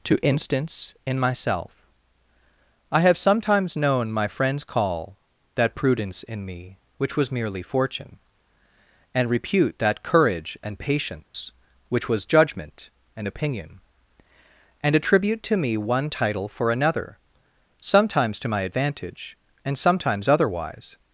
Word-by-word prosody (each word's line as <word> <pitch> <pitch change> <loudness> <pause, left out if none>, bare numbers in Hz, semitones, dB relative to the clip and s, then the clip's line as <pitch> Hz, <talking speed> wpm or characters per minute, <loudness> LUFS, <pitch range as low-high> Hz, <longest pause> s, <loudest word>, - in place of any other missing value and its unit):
To - - +4
instance 145 +1 0
in 130 0 -2
myself: 125 -1 -1 1.1
I 155 +3 +4
have 180 -1 +6
sometimes 200 -4 +3
known 135 -6 +1
my 110 -1 0
friends 135 +6 -1
call 100 - -3 0.4
that - - +1
prudence 110 -9 0
in 110 -3 -9
me, 95 0 -13 0.2
which 135 - -3
was 145 -4 +1
merely 110 -7 -4
fortune; 130 +8 -3 1.0
and 125 -2 +1
repute 120 +10 +1
that 105 -1 +1
courage 95 - +2
and 105 -2 -9
patience, 145 - -3 0.4
which 120 0 -2
was 110 -4 0
judgment 155 - +2 0.3
and 105 - -7
opinion; 105 -3 -6 1.0
and 150 +1 +3
attribute 200 +7 +3
to 215 - +1
me 125 - 0
one 125 +7 -1
title 105 -9 -2
for 115 +2 -1
another, 145 +7 -1 0.6
sometimes 150 - +4
to - - -5
my 105 -3 -1
advantage 135 +10 -4 0.3
and 140 0 -2
sometimes 140 - +2
otherwise. 90 - 0
130 Hz, 130 wpm, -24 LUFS, 105-150 Hz, 1.1 s, have